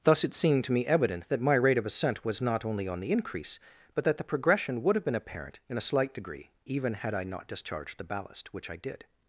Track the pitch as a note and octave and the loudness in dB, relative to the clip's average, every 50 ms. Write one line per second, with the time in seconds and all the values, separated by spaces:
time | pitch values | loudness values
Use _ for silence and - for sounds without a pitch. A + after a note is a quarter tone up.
0 | _ D#3+ D#3 - - C#3+ - - - E3 C#3+ C3 - - B2 B2 A#2+ C3 D#3 E3 | _ 6 6 6 4 2 2 4 4 6 4 4 4 2 2 0 4 2 4 4
1 | C3 G#2 F2+ F2 - _ D3 A#2 B2 C#3+ C#3+ B2+ B2 C3+ C3 A#2+ G#2 G#2+ - - | 4 2 0 -4 -2 _ -2 0 2 4 4 6 6 4 4 4 2 0 0 2
2 | - C#3 G#2+ - - A2+ G#2+ - B2+ A#2+ A2+ A2 - A2+ A2 G2+ G2 F#2+ F2+ F2+ | 2 0 0 0 -4 -4 -2 0 0 0 0 0 -2 -2 -2 -2 -2 -4 -4 -4
3 | F#2 B2 F#3+ A#3+ - - - E2+ D2 - - - - - - - - _ _ D3+ | -2 -2 -2 -2 -2 -4 -8 -6 -6 -6 -8 -8 -12 -20 -20 -20 -20 _ _ 0
4 | - E3 D#3 - D3+ - D3+ C#3 C3 D#3+ F#3 G3+ - - B2+ A#2 A#2+ F3+ G3+ G#3 | 2 2 0 0 -2 -4 -4 0 4 4 4 4 2 -4 -4 0 2 2 0 2
5 | - D3 A#2+ G#2+ - - - E2+ C#2+ C#2 - - _ _ B2+ A#2 - - D3 C3+ | 0 -2 -2 -2 -4 -6 -10 -10 -10 -12 -14 -18 _ _ -4 -4 -2 0 2 2
6 | C3 C3+ - - F#2 F2 D2+ C#2 - _ _ _ _ - C3+ C#3 B2+ A#2+ A2 G#2 | 0 0 -4 -12 -10 -10 -12 -12 -14 _ _ _ _ -6 -4 -2 -2 -2 -4 -2
7 | - A2+ G#2 F#2+ F#2 F#2 F#2+ - - - G#2 - - - - D#2+ D2+ - - - | -4 -4 -2 -2 -4 -4 -8 -8 -8 -8 -10 -10 -8 -8 -8 -8 -8 -10 -10 -12
8 | F2 E2 G2+ G2+ F#2+ - - - - - - F#2+ - - E2+ E2+ - C3 - - | -8 -6 -6 -8 -8 -10 -14 -14 -14 -10 -12 -12 -10 -10 -12 -10 -10 -10 -10 -10
9 | - _ _ _ _ | -16 _ _ _ _